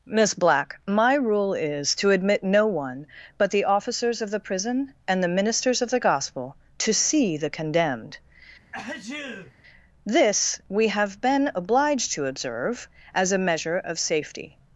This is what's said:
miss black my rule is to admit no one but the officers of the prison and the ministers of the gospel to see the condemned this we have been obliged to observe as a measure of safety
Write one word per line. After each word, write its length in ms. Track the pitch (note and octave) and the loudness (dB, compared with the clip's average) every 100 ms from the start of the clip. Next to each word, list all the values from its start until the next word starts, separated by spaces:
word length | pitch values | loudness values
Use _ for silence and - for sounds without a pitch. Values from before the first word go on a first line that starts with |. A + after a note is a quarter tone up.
| - | -2
miss 260 | G#3+ G#3 | 2 2
black 460 | - F3 C#3+ C#3 - - | 4 4 4 0 -10 -2
my 260 | G#3 A#3 | 2 4
rule 400 | C#4+ A#3 G#3 G3 | 2 2 0 0
is 400 | F#3 D3+ C#3+ C#3+ - | -2 -2 -2 -4 0
to 120 | G3+ | 2
admit 340 | G3 F#3+ G#3 | 2 2 0
no 220 | F#3+ G3+ | 2 2
one 400 | G#3+ E3 C3+ B2+ D3 - - _ | 2 0 -4 -10 -16 -20 -20 _
but 140 | G3 | 0
the 140 | G3+ | 2
officers 540 | G3 G3+ B3 A#3 A#3+ A3+ | 2 0 0 -2 -2 -2
of 120 | G#3+ | -4
the 80 | G#3 | -6
prison 520 | - F#3+ G#3+ B3+ C#4 _ - | -4 -6 -2 -4 -4 _ -2
and 160 | F#3 | 0
the 120 | F3 | 2
ministers 440 | F3+ G#3 A#3+ B3+ A#3+ | 2 0 0 0 0
of 80 | A#3 | 0
the 80 | B3 | 2
gospel 560 | G#3+ D3 - C3+ B2+ - _ _ | 2 2 -2 -8 -12 -14 _ _
to 120 | - | 0
see 460 | G#3 - D#4 A3 D3+ | 0 2 2 2 0
the 140 | D#3 | -4
condemned 680 | - D#3 E3 D#3+ A#2+ D3+ - _ - - - _ - A3 D4 G3 D4 C#4 G#3 D3 _ - - _ _ | -4 0 2 2 -2 -8 -18 _ -20 -20 -20 _ -16 -12 -12 -12 -12 -12 -14 -16 _ -20 -20 _ _
this 560 | G3+ B3+ A#3 G3 - - - | 0 4 4 2 -2 -4 -4
we 220 | G3 A3 | 0 2
have 320 | G3+ G#3 G3+ | 2 -2 0
been 280 | B3+ C#4 C#4 | 2 2 2
obliged 560 | F#3+ F3 A#3+ D4 C#4 - | -2 2 2 4 0 -2
to 160 | - C3+ | -2 -4
observe 600 | C3+ C3+ A#2 D#3 B3 - - - | -4 -6 -4 -4 -4 -12 -20 -6
as 160 | - F#3 | -2 2
a 80 | F#3+ | 2
measure 380 | F#3 D#3+ E3 F3+ | 2 0 -2 -4
of 200 | - E3 | -4 -6
safety 600 | - D#3+ D3 - - _ _ | -2 -2 -2 -14 -16 _ _